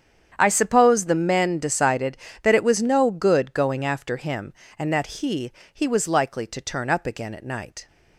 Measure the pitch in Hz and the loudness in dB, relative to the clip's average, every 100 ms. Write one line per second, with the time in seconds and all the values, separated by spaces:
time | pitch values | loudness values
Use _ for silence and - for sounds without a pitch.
0 | _ _ _ - 202 - 214 240 240 233 | _ _ _ 0 0 2 2 6 6 4
1 | 170 165 170 185 180 170 147 - 139 131 | 2 0 2 2 0 -2 -4 0 0 0
2 | 131 131 - - 220 220 233 208 240 269 | -4 -8 -20 -2 2 4 4 0 2 2
3 | 254 180 196 160 131 - 139 135 139 139 | 2 2 2 2 2 -2 -2 -2 -4 -4
4 | - 123 151 123 98 _ - - 156 156 | -6 -8 -6 -6 -8 _ -20 -8 -2 -2
5 | - - 285 165 120 _ - - 285 233 | -4 -8 -6 -4 -6 _ -20 -6 -2 -2
6 | 170 160 131 - 113 - - 143 123 160 | 0 0 0 -6 -10 -10 -8 -8 -4 -4
7 | 123 113 113 110 127 123 - - - _ | -4 -8 -12 -12 -10 -12 -12 -18 -20 _
8 | _ | _